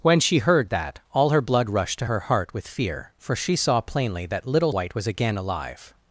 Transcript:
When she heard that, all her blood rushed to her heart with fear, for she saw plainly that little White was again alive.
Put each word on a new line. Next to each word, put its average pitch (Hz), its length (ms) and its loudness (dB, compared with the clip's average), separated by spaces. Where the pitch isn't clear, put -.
When 165 180 6
she 160 200 2
heard 143 320 2
that, 80 260 -4
all 143 180 4
her 147 140 2
blood 120 260 2
rushed 101 300 -2
to 120 80 -4
her 113 160 -2
heart 104 340 -2
with 104 140 -8
fear, 85 480 -6
for - 180 -4
she 180 220 -2
saw 120 240 2
plainly 101 460 -4
that 98 200 -6
little 156 240 2
White 92 260 -2
was 107 140 -2
again 110 280 0
alive. 82 560 -6